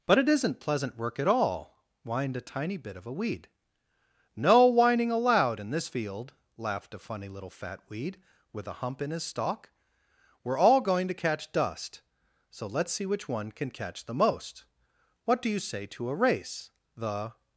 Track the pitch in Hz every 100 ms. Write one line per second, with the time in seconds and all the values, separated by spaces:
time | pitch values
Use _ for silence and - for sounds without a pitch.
0 | - 214 277 302 185 131 - 143 131 113
1 | 117 - 147 254 160 85 73 _ _ _
2 | 117 120 139 127 - 135 160 196 110 90
3 | 104 143 226 98 - _ _ _ _ _
4 | _ _ _ - 143 240 247 233 240 240
5 | 233 233 240 220 131 107 104 156 - 127
6 | 104 98 135 _ _ - 110 98 - 98
7 | - 107 98 98 95 - 90 95 _ 107
8 | 151 190 _ _ _ 107 101 87 127 135
9 | 143 165 - - 123 220 - _ _ _
10 | _ _ _ _ 120 131 196 262 208 180
11 | 185 175 165 156 - 165 117 80 - -
12 | _ _ _ _ _ - 104 123 185 -
13 | 190 202 - 117 107 - 135 - 95 -
14 | - 123 214 87 - - _ _ _ _
15 | _ _ - 254 233 208 - 101 101 -
16 | 120 151 254 120 - - - _ _ -
17 | 113 104 110 _ _